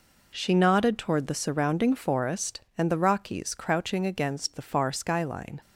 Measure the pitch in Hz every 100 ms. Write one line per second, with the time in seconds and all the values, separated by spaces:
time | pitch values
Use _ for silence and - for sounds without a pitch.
0 | _ _ _ - - 185 185 190 240 220
1 | - 156 139 151 - 147 147 165 233 262
2 | - 131 127 185 - - _ - 165 165
3 | 185 202 - 143 - - - 165 - 190
4 | 190 185 143 139 - - - 147 131 139
5 | - 170 156 - - 147 _